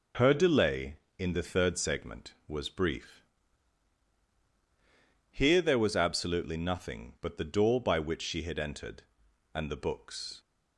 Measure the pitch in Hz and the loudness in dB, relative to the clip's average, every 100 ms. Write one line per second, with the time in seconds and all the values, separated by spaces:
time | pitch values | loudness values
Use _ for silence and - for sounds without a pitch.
0 | _ - 127 143 180 135 80 67 67 76 | _ 4 4 6 4 6 4 2 -6 -12
1 | _ - 90 87 82 95 90 80 - 71 | _ -6 -2 -2 0 2 2 0 -4 -4
2 | - 57 - _ - 73 71 - 90 62 | -6 -16 -18 _ -8 -6 -6 -2 -2 -2
3 | - - _ _ _ _ _ _ _ _ | -12 -20 _ _ _ _ _ _ _ _
4 | _ _ _ _ _ _ _ _ _ _ | _ _ _ _ _ _ _ _ _ _
5 | _ _ _ - 139 180 165 127 107 92 | _ _ _ 0 4 4 4 2 2 2
6 | 85 80 87 87 71 80 85 90 - 58 | 2 0 -2 -2 -2 -4 -2 -4 -6 -12
7 | 60 - 85 - 80 101 107 123 104 82 | -14 -10 -10 -8 -4 2 2 2 2 0
8 | 78 82 - 82 82 78 76 71 - 53 | 0 -4 -4 -6 -6 -6 -6 -8 -12 -16
9 | _ _ _ _ _ 80 76 71 85 - | _ _ _ _ _ -8 -6 -4 -4 -6
10 | - - - - _ _ _ | -10 -12 -12 -14 _ _ _